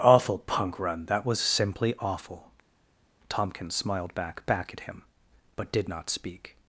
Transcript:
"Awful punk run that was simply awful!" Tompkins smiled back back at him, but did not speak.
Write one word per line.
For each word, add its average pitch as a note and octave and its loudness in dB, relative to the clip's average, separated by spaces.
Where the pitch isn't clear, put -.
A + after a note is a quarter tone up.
"Awful B2 8
punk - -4
run E2+ -4
that G#2 0
was A#2 0
simply A2+ 0
awful!" - -6
Tompkins F#2 -4
smiled F#2 -4
back E2 -8
back F#2 -2
at - -14
him, - -14
but - -8
did G2 -2
not E2 -8
speak. - -10